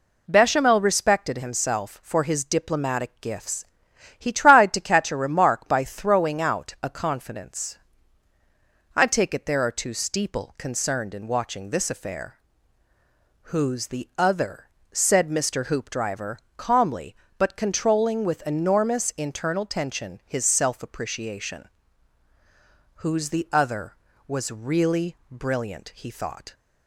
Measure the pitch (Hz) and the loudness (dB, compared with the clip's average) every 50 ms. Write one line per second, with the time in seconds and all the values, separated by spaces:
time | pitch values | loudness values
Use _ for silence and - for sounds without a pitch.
0 | _ _ _ _ _ - 165 202 233 240 - 302 277 247 226 208 196 202 185 - | _ _ _ _ _ 4 6 6 6 8 4 4 6 6 6 6 4 2 2 2
1 | _ 220 202 - _ - 127 123 131 123 120 - - 131 117 107 101 - - - | _ 4 2 2 _ -6 -6 -6 -6 -6 -4 -4 -2 -2 -2 -2 -4 -8 -14 -20
2 | _ - - 165 143 151 160 147 139 _ 165 160 - - 165 147 139 135 127 123 | _ 0 0 0 2 2 -2 -4 -2 _ -2 -2 0 -2 -4 -2 -2 -2 -2 -2
3 | 123 - _ _ - 117 110 92 - - - - - _ _ _ _ _ _ _ | -4 -6 _ _ -8 -8 -8 -8 -8 -8 -8 -8 -10 _ _ _ _ _ _ _
4 | - - - _ - 240 226 - - 294 277 247 214 196 - 185 _ - 180 160 | -20 -20 -20 _ -6 -4 -4 6 8 10 10 10 8 6 2 -6 _ 4 2 4
5 | - - 156 135 135 139 151 175 185 151 117 - - _ 143 131 135 - - - | 4 2 -4 -2 -2 0 2 4 4 4 4 2 -2 _ 0 0 0 -4 -10 -6
6 | - 208 202 190 170 156 151 151 160 151 113 92 - - - _ - 135 _ - | 0 2 2 4 2 0 -2 -2 -2 -2 -2 -2 -6 -12 -12 _ -8 -8 _ -4
7 | - 165 143 127 - - 110 110 92 - - - - - - _ _ _ _ _ | -4 -4 -4 -4 -8 -12 -12 -12 -14 -12 -12 -10 -10 -10 -12 _ _ _ _ _
8 | _ _ _ _ _ _ _ _ _ _ _ _ _ _ _ _ _ _ _ - | _ _ _ _ _ _ _ _ _ _ _ _ _ _ _ _ _ _ _ 2
9 | - 233 - 233 196 - - 139 _ - 147 139 127 117 - - - 131 110 - | 2 4 4 0 0 0 0 -6 _ -2 0 0 0 0 -2 -4 -10 -8 -8 -6
10 | - - - 196 208 - - 107 95 - _ - - 135 123 - - - 135 127 | -8 -6 -4 -4 -6 -4 -6 -8 -8 -8 _ -12 -10 -8 -6 -4 -4 -4 -4 -4
11 | 110 101 101 101 104 110 120 123 117 - - 101 98 101 131 180 - - 117 - | -4 -8 -10 -12 -6 -2 -2 -2 -2 -4 -10 -12 -8 -4 -4 -4 -4 -4 -8 -8
12 | - 104 90 76 58 - _ _ _ _ _ _ _ _ _ _ _ _ _ _ | -8 -8 -8 -8 -10 -12 _ _ _ _ _ _ _ _ _ _ _ _ _ _
13 | _ _ _ _ _ _ _ _ _ - - 160 147 131 127 120 - - 127 127 | _ _ _ _ _ _ _ _ _ -6 -2 -2 0 -2 -2 -6 -8 -8 -8 -10
14 | - _ _ - 180 190 196 175 135 98 85 - - _ _ _ _ _ _ - | -10 _ _ 2 2 2 2 2 -2 -4 -6 -16 -20 _ _ _ _ _ _ -2
15 | - - 208 185 175 151 156 156 147 - - 139 123 - 156 135 - - - 127 | 2 4 4 4 4 2 0 -2 -2 -2 -4 -4 -2 -2 -2 -4 -4 -6 -6 -4
16 | 113 104 98 95 104 101 113 - _ _ _ - - - 240 254 240 170 120 90 | -4 -4 -4 -6 -8 -10 -10 -10 _ _ _ -12 -2 2 4 4 4 2 0 -6
17 | 73 69 _ _ _ _ _ _ 196 - - - 220 202 185 - - 226 214 214 | -10 -12 _ _ _ _ _ _ -2 -2 0 -4 -4 -2 -2 0 2 2 2 4
18 | 220 226 226 226 220 180 156 - - 151 151 156 165 185 190 208 214 226 240 240 | 2 0 -2 0 0 -2 -2 -2 -4 -4 -2 0 2 2 2 2 2 2 0 -2
19 | - - - - 151 147 139 - - 160 165 190 208 _ - 175 147 135 - - | -2 -6 -6 -6 -8 -8 -6 -6 -6 -4 -4 -4 -6 _ -6 -6 -6 -4 -6 -8
20 | 117 95 87 - _ _ - 135 117 - - - 147 131 123 _ - - - - | -10 -10 -14 -16 _ _ -6 -2 0 0 2 2 0 0 -2 _ -14 -16 -10 -10
21 | 120 - - - 113 110 104 101 - - 90 78 - _ _ _ _ _ _ _ | -8 -8 -8 -8 -8 -8 -8 -10 -10 -12 -12 -14 -18 _ _ _ _ _ _ _
22 | _ _ _ _ _ _ _ _ _ _ _ _ _ _ _ _ _ _ _ - | _ _ _ _ _ _ _ _ _ _ _ _ _ _ _ _ _ _ _ -6
23 | - 160 160 160 156 151 - 165 170 _ - 151 143 120 117 107 85 - _ _ | -4 -2 -2 -2 -2 -2 -4 -4 -4 _ 2 2 2 2 -2 -8 -8 -10 _ _
24 | _ _ _ _ _ - 139 135 123 - 117 107 113 131 156 170 165 165 170 170 | _ _ _ _ _ -6 -6 -4 -4 -6 -10 -10 -6 -2 0 2 2 2 2 0
25 | 170 175 - _ _ _ 127 120 - 131 131 123 117 104 90 73 - - - - | -2 -4 -8 _ _ _ -14 -8 -4 -2 -2 -2 -2 -6 -10 -12 -14 -18 -20 -14
26 | - 120 - - 104 82 - - - - - _ _ _ _ _ _ | -14 -14 -10 -8 -8 -8 -8 -12 -20 -20 -20 _ _ _ _ _ _